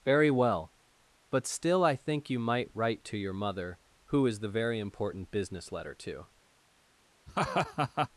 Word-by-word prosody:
'Very 145 +3 +7
well; 120 - +3 0.6
but - - +1
still 180 +2 +3
I 160 -4 +6
think 145 +2 -3
you 130 -2 0
might 120 +1 0
write 115 0 0
to 110 - -6
your 100 -2 -4
mother. 95 -3 -4 0.3
Who 140 -2 +3
is 115 -4 +1
the 110 0 -5
very 115 +2 0
important 100 -2 -6
business 95 -4 -5
letter - - -8
to?' - - -11
115 Hz, 145 wpm, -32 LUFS, 100-135 Hz, 0.6 s, Very